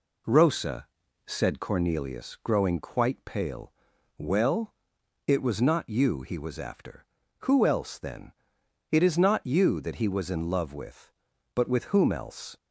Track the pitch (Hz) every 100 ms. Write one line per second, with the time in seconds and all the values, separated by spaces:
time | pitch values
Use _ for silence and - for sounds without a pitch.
0 | _ _ - 131 165 - 80 60 - _
1 | _ _ - - 101 76 - 98 87 78
2 | 67 62 - - - 104 98 85 - -
3 | 117 131 - 110 80 60 53 _ _ _
4 | _ - 76 101 123 185 220 _ _ _
5 | _ _ - 139 127 101 127 165 - 110
6 | 135 71 - 85 78 73 62 - - -
7 | _ _ _ _ - 269 180 104 69 -
8 | 71 55 50 _ _ _ _ _ _ 156
9 | 175 156 190 214 - 151 185 85 80 76
10 | 107 95 85 85 85 92 80 71 55 -
11 | - _ _ _ _ - 120 123 - 202
12 | 143 76 55 - - - _